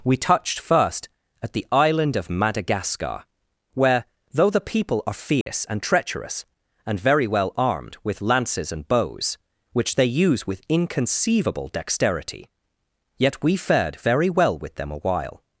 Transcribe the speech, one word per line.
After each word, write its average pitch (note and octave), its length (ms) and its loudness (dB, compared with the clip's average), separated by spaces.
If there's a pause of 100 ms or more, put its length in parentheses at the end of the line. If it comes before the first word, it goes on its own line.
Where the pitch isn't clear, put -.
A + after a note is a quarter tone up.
We B2+ 140 2
touched - 420 0
first C3+ 500 0 (340)
at A2 100 -8
the G#2+ 180 -4
island D3+ 440 2
of F#2+ 140 -4
Madagascar, F#2 920 -2 (520)
where, B2+ 300 2 (280)
though E3+ 160 4
the G3+ 200 -2
people D3+ 360 -2
are G#2 80 -4
fierce - 560 -2
and G#2+ 120 -4
treacherous, - 640 -4 (400)
and G#2+ 140 -2
very C3+ 280 2
well G2 280 0
armed F2 480 -2
with G2+ 180 -4
lances A2 500 0
and D#2 160 -8
bows, E2 500 0 (360)
which - 220 0
they C3 320 2
use C3+ 200 2
with G2 200 -6
inconceivable D3+ 1000 0
dexterity, - 840 -4 (680)
yet C3 260 0
we D#3+ 120 4
fared G#2+ 440 0
very C#3+ 300 2
well E3 280 2
with - 180 -10
them C#2+ 160 -8
a D2+ 60 -8
while. D#2+ 460 -4 (160)